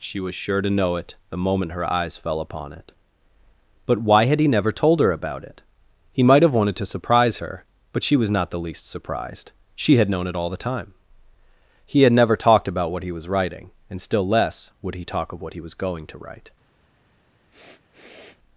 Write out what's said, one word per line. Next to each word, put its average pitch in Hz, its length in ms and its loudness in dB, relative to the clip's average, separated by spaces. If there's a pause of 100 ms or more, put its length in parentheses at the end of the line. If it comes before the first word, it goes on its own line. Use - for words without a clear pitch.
She - 160 -8
was 92 140 -6
sure 98 300 -2
to 101 60 -2
know 95 260 0
it 85 200 -10 (140)
the 92 80 -8
moment 92 360 0
her 87 160 -4
eyes 87 280 -4
fell 80 220 -4
upon 76 340 -10
it. - 180 -20 (920)
But 123 140 2
why 107 260 6
had 139 140 2
he - 80 2
never 110 240 2
told 156 280 2
her 110 120 4
about 76 320 -6
it? - 180 -20 (500)
He 127 120 0
might 131 180 8
have 156 140 4
wanted 104 220 2
to 95 100 -6
surprise 120 500 0
her, 85 300 -12 (260)
but - 100 -2
she - 140 2
was 113 140 0
not 98 200 0
the 90 80 -6
least 82 320 -8
surprised. - 600 -10 (240)
She 139 220 4
had 107 100 4
known 90 180 -2
it 87 100 -4
all 87 120 -2
the 90 80 -6
time! 127 380 -8 (920)
He 143 200 2
had 120 100 8
never 117 200 6
talked 107 320 4
about 87 260 -4
what 87 100 -6
he 92 100 -8
was 82 160 -10
writing, 92 440 -4 (180)
and 95 100 -10
still 101 260 -2
less 101 460 0 (100)
would 92 120 -8
he 87 100 -10
talk 85 300 -6
of 87 80 -14
what 85 100 -12
he 90 80 -12
was 82 140 -14
going 87 320 -6
to - 120 -18
write. - 320 -18 (2000)